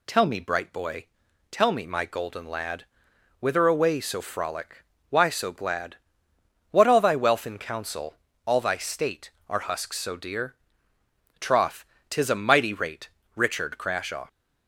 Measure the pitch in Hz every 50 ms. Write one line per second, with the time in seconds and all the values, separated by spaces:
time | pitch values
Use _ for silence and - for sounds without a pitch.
0 | _ - - 226 226 156 117 95 85 - 87 87 90 _ - 92 87 82 80 85
1 | - _ _ _ _ _ _ _ _ _ - - 208 240 185 120 85 82 90 87
2 | 87 - - 92 87 87 - 90 85 80 82 82 82 85 87 87 - _ _ _
3 | _ _ _ _ _ _ _ _ - 135 139 170 170 165 165 151 160 165 160 139
4 | - - - 92 - - - 92 85 80 78 80 80 _ - - _ _ _ _
5 | _ _ 135 156 175 165 - - - 92 85 - 98 92 87 87 87 87 - _
6 | _ _ _ _ _ _ _ _ _ _ _ _ _ _ - 180 214 240 247 226
7 | 196 190 156 135 120 117 117 110 - 117 107 101 - - 117 113 107 - - 80
8 | 73 78 _ _ _ _ _ _ _ 113 120 127 117 104 92 92 - - - -
9 | - 127 90 _ - - _ _ _ - - 101 - - 90 - - - - -
10 | - 101 90 85 - 90 98 110 123 127 _ _ _ _ _ _ _ _ _ _
11 | _ _ _ _ _ _ _ _ - - 131 120 95 80 - - - _ _ _
12 | _ _ - 151 143 123 117 101 101 113 135 147 120 107 101 - 92 80 78 _
13 | - - _ _ _ _ _ 110 120 113 - - 87 73 - - - 92 90 90
14 | - - - 69 64 - _ _ _ _ _ _ _